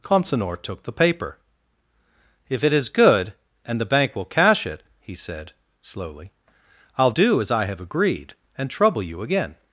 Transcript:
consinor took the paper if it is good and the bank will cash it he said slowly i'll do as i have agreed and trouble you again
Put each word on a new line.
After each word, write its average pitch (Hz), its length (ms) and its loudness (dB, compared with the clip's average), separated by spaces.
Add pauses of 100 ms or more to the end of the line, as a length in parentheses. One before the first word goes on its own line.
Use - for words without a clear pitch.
consinor 117 580 0
took - 220 -12
the - 80 -8
paper 165 480 0 (1080)
if 127 140 -2
it 147 100 2
is 143 160 0
good 107 440 4 (300)
and 117 160 -6
the 110 60 -2
bank 135 300 0
will 95 100 -4
cash 196 420 2
it 78 160 -10 (160)
he - 160 -14
said 78 380 -12 (280)
slowly 82 500 -12 (680)
i'll 131 140 4
do 185 320 2
as 101 100 -4
i 110 160 2
have 95 140 -8
agreed 101 540 -4 (220)
and 135 140 -6
trouble 208 320 2
you 85 180 -8
again 127 360 -4 (160)